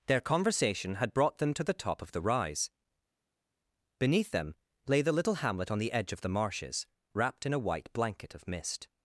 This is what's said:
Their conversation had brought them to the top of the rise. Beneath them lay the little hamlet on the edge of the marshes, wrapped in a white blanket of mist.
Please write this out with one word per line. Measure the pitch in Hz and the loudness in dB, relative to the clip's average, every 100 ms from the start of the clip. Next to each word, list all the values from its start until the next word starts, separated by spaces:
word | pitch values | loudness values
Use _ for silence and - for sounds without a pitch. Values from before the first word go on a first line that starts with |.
| - | 2
Their | 131 | 2
conversation | - 165 202 208 113 98 92 | 4 2 2 2 0 0 -4
had | 98 113 | -2 0
brought | - 143 - | 4 2 2
them | 147 | -2
to | 147 | 0
the | 160 | -2
top | 185 104 80 | -2 -2 -4
of | - | -4
the | 87 | -2
rise. | 92 123 82 76 - _ _ _ _ _ _ _ _ _ _ _ _ _ | 0 0 0 -4 -6 _ _ _ _ _ _ _ _ _ _ _ _ _
Beneath | 127 180 214 | 2 2 2
them | 90 76 - _ _ - | -2 -4 -10 _ _ 0
lay | 139 | 2
the | 147 | 4
little | 160 220 190 | 2 2 0
hamlet | 131 92 92 | 0 -2 -2
on | 104 | 0
the | 113 | 0
edge | 120 101 | -2 -4
of | 95 | -4
the | 95 | -2
marshes, | 98 107 - 65 - - _ _ | 0 0 -4 -8 -8 -10 _ _
wrapped | 101 123 - 139 | 0 0 -2 -2
in | |
a | 143 | 0
white | 101 80 - | 0 -2 -4
blanket | 117 113 101 - | -2 -2 -2 -12
of | 82 - | -12 -6
mist. | 87 - - - _ | -6 -6 -10 -14 _